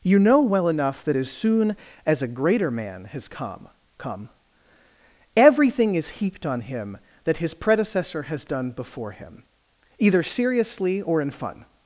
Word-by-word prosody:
You 195 +2 +5
know 230 +9 +7
well 195 -9 +2
enough 140 -4 -2
that 150 -3 0
as 130 0 -2
soon 220 +5 +1 0.3
as 155 -3 +2
a 130 - -3
greater 165 - 0
man 100 -5 -8
has - - -10
come - - -11 0.3
come, - - -11 1.1
everything 250 -5 +6
is 160 +4 -5
heaped 190 -3 -5
on 130 -4 -3
him 110 -5 -10 0.3
that 160 -1 0
his 165 0 -5
predecessor 210 -8 0
has 150 +1 -8
done 130 -4 -5
before 120 -4 -11
him, - - -20 0.5
either 195 -5 +4
seriously 230 -5 -1
or 165 -4 0
in 140 -2 -3
fun. - - -11
165 Hz, 155 wpm, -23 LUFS, 135-215 Hz, 1.1 s, know